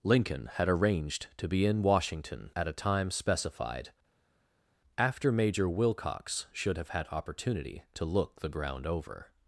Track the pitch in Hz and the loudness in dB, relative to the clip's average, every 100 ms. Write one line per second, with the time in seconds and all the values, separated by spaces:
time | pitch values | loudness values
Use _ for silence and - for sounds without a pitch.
0 | 95 123 107 65 55 - 87 87 104 90 | 6 4 4 -4 -4 0 2 4 4 2
1 | 76 - - - 78 92 104 107 98 98 | -2 -8 -10 -8 -2 2 2 4 4 4
2 | - 80 - 58 50 - 80 80 101 98 | 2 -8 -10 -12 -8 -4 -4 -2 0 0
3 | 92 - - 90 - - 58 62 - _ | 0 -2 0 0 -2 -6 -6 -6 -10 _
4 | _ _ _ _ _ _ _ _ _ - | _ _ _ _ _ _ _ _ _ 0
5 | 127 - 143 113 107 101 92 85 117 107 | 0 2 2 4 4 4 2 4 2 2
6 | - - - - - - 101 90 82 87 | -4 -6 -8 -8 -8 -4 -2 -2 -2 -4
7 | 78 - - - 127 101 65 87 _ - | -4 -6 -6 -6 -2 -2 -4 -12 _ -6
8 | 82 95 80 - 82 73 71 65 73 82 | 0 0 0 -4 -6 -4 -4 -4 -4 -4
9 | - 50 - _ | -6 -14 -16 _